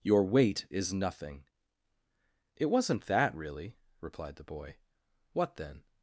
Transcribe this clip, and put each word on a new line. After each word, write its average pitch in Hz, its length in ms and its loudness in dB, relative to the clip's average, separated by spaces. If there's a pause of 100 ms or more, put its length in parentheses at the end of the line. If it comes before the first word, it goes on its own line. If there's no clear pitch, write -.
Your 101 220 6
weight 107 460 4
is 92 240 -4
nothing."" 78 520 -6 (1080)
It - 120 0
wasn't 185 380 0
that, 110 300 2
really," 78 420 -10 (220)
replied 76 360 -10
the - 80 -18
Boy. 76 340 -12 (560)
"What, 170 240 -2
then?" 73 280 -12 (180)